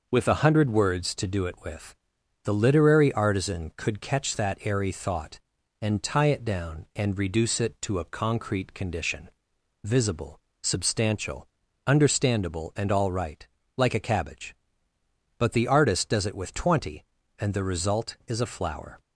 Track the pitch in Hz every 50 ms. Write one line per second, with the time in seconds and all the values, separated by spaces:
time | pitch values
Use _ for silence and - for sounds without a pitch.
0 | _ _ - 123 - 120 110 - - 156 156 156 151 127 107 110 104 95 90 87
1 | 87 - - - - 95 95 98 92 90 85 - - 85 76 85 - - - _
2 | _ _ _ _ _ _ _ _ _ - 104 104 107 127 139 156 151 151 151 156
3 | 147 135 - 107 107 104 101 98 87 98 95 87 80 80 _ - - 120 107 104
4 | - - 135 139 - - - - 107 98 98 - - 110 101 101 98 95 92 -
5 | - 101 90 82 78 - - - _ _ _ _ _ _ _ _ 110 104 104 98
6 | - - - 147 151 151 139 - 120 110 101 90 85 82 80 80 - _ _ -
7 | 104 104 95 95 101 95 92 113 117 110 - - 117 113 - _ - - 101 87
8 | 82 - - - 117 113 117 113 - - 107 95 92 - - - 101 90 82 85
9 | 78 - - - 80 - _ _ _ _ _ _ _ _ _ _ - 104 117 127
10 | 117 107 82 73 69 69 - _ _ _ _ _ - - - 98 - - - -
11 | 113 110 110 - - - 67 64 - _ _ _ _ _ _ _ _ - 139 151
12 | 147 135 - - - 131 120 110 92 87 - 82 80 87 _ - 101 101 104 98
13 | 101 95 90 92 87 78 73 _ - _ _ _ _ _ _ - 127 123 - 110
14 | - - 110 95 82 - - _ - - - _ _ _ _ _ _ _ _ _
15 | _ _ _ _ _ _ _ _ 117 113 - 120 117 - 135 147 151 117 90 -
16 | - _ 120 107 95 107 - 101 90 - - - - 175 170 - - 87 73 76
17 | _ _ _ _ _ _ _ - 110 104 95 101 95 95 92 85 85 101 101 110
18 | - - - _ _ - 117 110 120 - - - 95 82 76 71 - 73 - -
19 | _ _ _